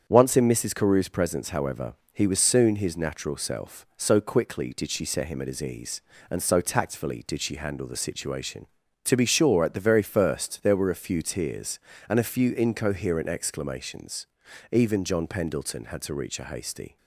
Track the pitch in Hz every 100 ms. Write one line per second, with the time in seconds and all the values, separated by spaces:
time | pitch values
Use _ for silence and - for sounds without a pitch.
0 | _ 117 131 135 120 117 104 - 101 98
1 | 92 - 85 80 - 78 69 62 60 -
2 | _ - 101 95 - 127 117 104 98 82
3 | 80 - 78 69 - 60 50 - _ _
4 | - 107 - 123 113 - 64 - 76 -
5 | 78 - 73 69 65 67 71 58 60 -
6 | _ - - 90 - 90 - 120 87 -
7 | 76 62 - 78 - 73 73 67 64 65
8 | - - - 67 - 52 - _ _ _
9 | - 123 117 - 156 90 80 - 104 110
10 | 101 110 90 67 - - 104 98 95 85
11 | - 87 - 98 76 52 - - - -
12 | - 113 110 127 123 120 117 107 107 92
13 | 98 82 82 82 - - 71 65 - -
14 | - - - _ - - - 120 117 104
15 | 90 90 80 - 82 73 - 62 57 73
16 | - 71 64 - 65 65 - - 50 _